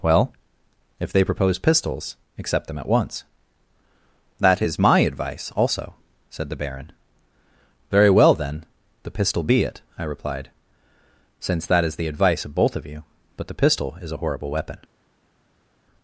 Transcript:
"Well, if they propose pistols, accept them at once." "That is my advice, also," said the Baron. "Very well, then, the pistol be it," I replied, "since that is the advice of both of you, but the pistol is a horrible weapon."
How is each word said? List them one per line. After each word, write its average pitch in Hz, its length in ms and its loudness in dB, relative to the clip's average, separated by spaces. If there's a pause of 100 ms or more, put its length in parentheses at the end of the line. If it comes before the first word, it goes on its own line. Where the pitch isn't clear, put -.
"Well, 87 320 4 (640)
if - 120 -4
they 95 120 4
propose 95 360 0
pistols, 80 580 -2 (200)
accept 85 300 -4
them 76 100 -8
at 73 100 -8
once." - 360 -2 (1160)
"That 95 220 4
is 85 180 -2
my 120 200 4
advice, 71 560 -4
also," - 400 -2 (340)
said 73 200 -8
the 73 60 -6
Baron. 69 360 -8 (960)
"Very 101 200 6
well, 117 240 6
then, 76 320 -4 (380)
the - 80 -10
pistol 98 320 -2
be 120 200 2
it," - 180 -6 (160)
I 87 60 -6
replied, 71 460 -6 (920)
"since 85 260 -2
that 87 180 2
is 80 120 -2
the 82 100 -4
advice 82 380 0
of 76 100 -12
both 95 220 2
of 76 100 -6
you, 76 180 -12 (320)
but - 120 -8
the - 60 -10
pistol 76 460 0
is 80 120 -8
a 76 60 -6
horrible 71 320 -4
weapon." 78 280 -4 (1300)